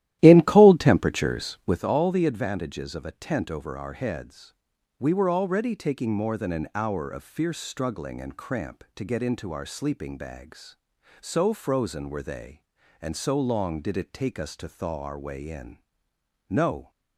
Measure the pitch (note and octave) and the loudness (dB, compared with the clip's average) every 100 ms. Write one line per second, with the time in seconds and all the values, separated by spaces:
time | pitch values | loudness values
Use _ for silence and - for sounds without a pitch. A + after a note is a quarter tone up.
0 | _ _ D#3+ E3+ - G3+ G#3 E3+ C#3 E2+ | _ _ 12 12 10 10 10 10 6 4
1 | D#2 - B1 A#1+ - - - F2+ G2+ C3 | 2 0 -2 -2 -8 -8 -2 -2 0 0
2 | F3+ F#3 D#3+ G#2+ A#2 G2 D#2+ C#2+ C#2+ D#2+ | 0 0 -2 -2 -6 -6 -8 -10 -10 -10
3 | D#2+ - - D3 E2+ D#2 D2 C2+ C#2 C#2 | -12 -14 -6 -4 -4 -8 -8 -10 -12 -8
4 | B2 D2+ B1+ - - _ _ _ _ _ | -8 -8 -12 -20 -20 _ _ _ _ _
5 | C3+ F#3 F#3 F3 G3 F#3+ A#3+ G#3+ D#3 C3+ | -2 0 0 0 -2 -2 -4 -4 -4 -4
6 | A2+ G#2 A2 A2 G2+ E2 D#2 G2+ A2 F#2+ | -2 -2 -2 -4 -4 -4 -4 -6 -4 -4
7 | C#2 C#2 - - E3 D#3+ - - B2+ F#2+ | -6 -10 -12 -6 -6 -6 -12 -6 -6 -6
8 | C#2 B1+ C2+ - - B2 C#2+ - - - | -10 -10 -12 -14 -8 -8 -8 -14 -20 -14
9 | F#2 A#2 B2 A#2+ F#2+ D2+ C#2+ - C#3+ - | -6 -4 -4 -4 -6 -10 -10 -6 -6 -6
10 | C#2 C#2 C2+ B1+ C#2+ - - - _ _ | -10 -10 -12 -14 -18 -20 -20 -20 _ _
11 | _ - - E3 G3+ A3 - C3+ G#2 D#2 | _ -20 -6 -2 -2 -2 -2 -2 -2 -6
12 | C#2+ D2 D2 C2 A#1 D2 _ _ _ _ | -8 -8 -8 -12 -14 -20 _ _ _ _
13 | E2 E2 - C#3 B2 A2 F#2 D#2+ D#2 F#2+ | -10 -6 -4 -2 -2 -2 -4 -4 -4 -6
14 | F2 - C3+ - D2+ - D#2+ - F2 D#2 | -8 -8 -8 -6 -12 -12 -16 -10 -8 -8
15 | C#2+ C#2+ C#2+ C#2 D2 D#2 B1 - _ _ | -10 -10 -10 -10 -12 -12 -14 -20 _ _
16 | _ _ _ _ _ G#2+ D#3+ C#2+ - _ | _ _ _ _ _ -2 -2 -4 -14 _
17 | _ | _